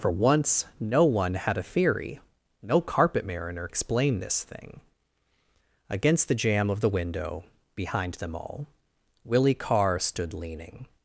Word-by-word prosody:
For - - +1
once 120 - +3
no 120 +9 +3
one 100 - +2
had 95 - -2
a - - -5
theory: - - 0 0.4
no 170 - +3
carpet 170 -9 +1
mariner 85 -1 -7
explain 120 +4 0
this 95 - -1
thing. - - -17 1.1
Against 150 - +2
the 115 - +1
jamb 105 -3 +2
of 100 +1 -2
the 115 - +3
window, 85 -4 -5 0.3
behind 90 -2 -4
them 80 -2 -9
all, 145 - -10 0.5
Willie 130 +3 +3
Carr 95 -7 +1
stood 90 -2 -3
leaning. 85 +9 -12
100 Hz, 140 wpm, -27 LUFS, 90-130 Hz, 1.1 s, once